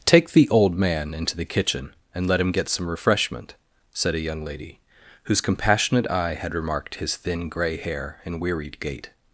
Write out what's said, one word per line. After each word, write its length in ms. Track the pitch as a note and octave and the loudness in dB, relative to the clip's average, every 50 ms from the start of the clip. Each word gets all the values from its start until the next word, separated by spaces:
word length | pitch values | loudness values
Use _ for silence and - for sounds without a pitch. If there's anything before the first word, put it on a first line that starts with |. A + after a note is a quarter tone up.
| _ | _
"Take 260 | - - E3+ E3+ - | 8 6 6 6 6
the 180 | - E3 C#3+ - | 6 6 6 8
old 280 | - A2+ G#2 F#2 E2+ | 6 6 6 4 4
man 360 | F2+ G2 F2+ E2 D#2 D2+ D2+ D#2+ | 2 0 2 0 -2 -4 -6 -6
into 220 | D#2+ E2 - - | -4 -4 -4 -4
the 80 | E2 E2+ | -4 -6
kitchen, 460 | - - - G2 - - C2 C2+ - - _ _ _ _ | -2 -2 -2 0 0 -2 -4 -8 -10 -16 _ _ _ _
and 140 | F2 F#2 | -4 0
let 140 | F2+ F#2 F2+ | 2 2 2
him 100 | F2+ F#2 | 2 2
get 180 | F2 F#2+ E2+ - | 0 0 0 -2
some 200 | - - F2+ E2+ | -4 -4 -4 -6
refreshment," 640 | E2+ - - A2+ G#2 - - - - A#1+ - - - _ _ _ _ _ _ _ _ | -6 0 2 2 2 2 0 -4 -6 -10 -12 -16 -20 _ _ _ _ _ _ _ _
said 220 | - - F#2 D#2+ | -4 -2 -2 -2
a 40 | D#2+ | -2
young 240 | D#2+ D#2+ D#2 D#2 D#2 | -4 -4 -4 -6 -6
lady, 360 | D2+ D2 - E2 E2 - _ _ _ _ - - - - _ _ | -8 -8 -10 -12 -16 -16 _ _ _ _ -20 -20 -20 -20 _ _
whose 180 | - G#2+ - | 0 0 2
compassionate 680 | - - F#2+ - - G#2+ G#2 G#2+ - - B2+ B2 A#2 - | 2 0 -2 2 4 4 4 4 4 2 2 0 0 0
eye 260 | F2 F#2 E2+ E2+ D#2+ | -2 0 0 -2 -4
had 180 | - - E2 - | -4 -6 -4 -4
remarked 420 | E2+ D#2+ D#2 D2+ D2 - - - | -4 -2 -2 -4 -4 -6 -8 -10
his 200 | - D#2+ D2+ - | -6 -4 -6 -6
thin 340 | - - - F2 E2+ E2+ D#2+ | -4 -4 -4 -4 -4 -4 -6
grey 280 | - E2+ F2 E2 D#2+ | -4 -2 -2 -2 -2
hair 400 | - - F#2 D#2 C#2+ C#2 D#2 - - - | -4 -6 -6 -6 -6 -6 -8 -12 -12 -10
and 160 | F2 E2+ D#2+ | -8 -6 -2
wearied 400 | E2+ F2+ F2 D#2+ D2 D2 - - | -2 -2 -2 -2 -4 -8 -10 -8
gait. 300 | - D2+ C2+ - - - _ _ _ _ | -8 -8 -6 -8 -12 -16 _ _ _ _